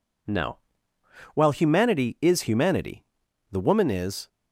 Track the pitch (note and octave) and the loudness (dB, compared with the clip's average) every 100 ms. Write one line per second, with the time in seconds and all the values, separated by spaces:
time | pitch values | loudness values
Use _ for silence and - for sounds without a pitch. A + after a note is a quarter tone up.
0 | _ _ - G2 B1+ - _ _ _ _ | _ _ -6 -4 -4 -8 _ _ _ _
1 | _ - - - D3+ C3+ D#3 E3 A#3+ E3 | _ -20 -8 0 0 2 2 4 2 0
2 | A#2+ - E3 F3+ - A2 F3 C3 D2 - | -2 0 0 0 0 0 2 0 -4 -14
3 | _ _ _ _ _ F#2+ G#2 G#3+ E3+ F#2 | _ _ _ _ _ -4 0 2 0 -2
4 | F#2 - - _ _ | -4 -8 -16 _ _